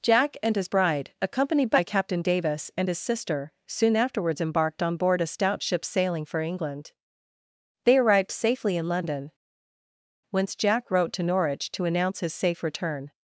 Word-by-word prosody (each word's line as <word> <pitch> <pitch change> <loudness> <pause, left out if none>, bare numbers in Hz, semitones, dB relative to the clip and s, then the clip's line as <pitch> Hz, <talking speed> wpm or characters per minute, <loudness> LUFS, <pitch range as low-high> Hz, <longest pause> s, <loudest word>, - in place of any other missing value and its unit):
Jack 240 +5 +4
and 225 0 +1
his 195 -3 -1
bride, 175 -7 +1
accompanied 270 - +1
by - - +6
Captain 190 -1 -1
Davis 170 -4 -1
and 185 0 0
his 175 -2 -1
sister, 160 - -3
soon 225 0 +2
afterwards 215 - 0
embarked 160 0 0
on 170 0 0
board 180 +1 +2
a 170 - +1
stout 190 +5 -1
ship 175 -3 -1
sailing 180 -4 -1
for 160 +2 -4
England. 160 -3 -5 0.9
They 250 +2 +7
arrived 205 -6 +4
safely 225 -5 0
in 165 0 -2
London, 155 -5 -3 1.0
whence 190 -1 -1
Jack 220 +2 +1
wrote 180 -2 +2
to 180 - -3
Norwich 175 -5 0
to 180 - -3
announce 180 +2 0
his 165 -3 -3
safe 175 -1 -1
return. 150 -3 -4
180 Hz, 165 wpm, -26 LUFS, 165-205 Hz, 1.0 s, They